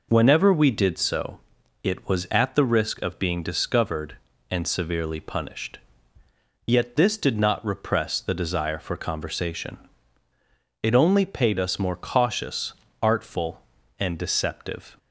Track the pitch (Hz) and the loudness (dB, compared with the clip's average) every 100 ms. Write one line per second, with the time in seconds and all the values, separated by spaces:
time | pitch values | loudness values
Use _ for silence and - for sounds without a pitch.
0 | _ 117 117 160 196 165 147 107 98 85 | _ 6 6 6 4 4 2 4 0 0
1 | - 80 - 90 _ _ _ _ 101 92 | -4 -4 -6 -10 _ _ _ _ -4 -4
2 | - 92 95 104 123 - 131 113 107 - | -2 -4 0 0 2 0 2 2 0 -4
3 | - - 92 87 85 85 - 120 107 80 | -8 -4 -2 -2 -4 -6 0 0 0 -4
4 | 78 - _ _ _ 87 82 - 82 85 | -8 -14 _ _ _ -4 -2 -4 -2 -2
5 | 80 80 - 85 76 - - - _ _ | -2 -6 -6 -6 -6 -12 -14 -16 _ _
6 | _ - _ _ _ _ - 120 120 - | _ -20 _ _ _ _ 0 2 2 2
7 | 202 - 139 107 107 - 107 98 - 90 | 2 2 -2 2 0 0 -4 -6 -2 -2
8 | 78 - - 87 82 85 78 78 - 85 | 0 -6 -4 -4 -2 -2 -2 -6 -8 -8
9 | - 80 78 - 85 82 - - - _ | -6 -6 -6 -6 -6 -6 -10 -14 -20 _
10 | _ _ _ _ _ _ _ _ 113 120 | _ _ _ _ _ _ _ _ 2 4
11 | 165 202 196 - 120 104 110 - 92 87 | 6 4 0 0 0 2 -2 -2 -2 -2
12 | - 127 120 - - - - - _ _ | 0 2 2 -2 -8 -8 -10 -12 _ _
13 | 110 113 - - 82 85 _ _ _ _ | 0 0 -2 -4 -4 -6 _ _ _ _
14 | 95 82 87 - 85 - - - - - | -4 -2 -2 -2 -4 -6 -10 -10 -12 -20
15 | _ | _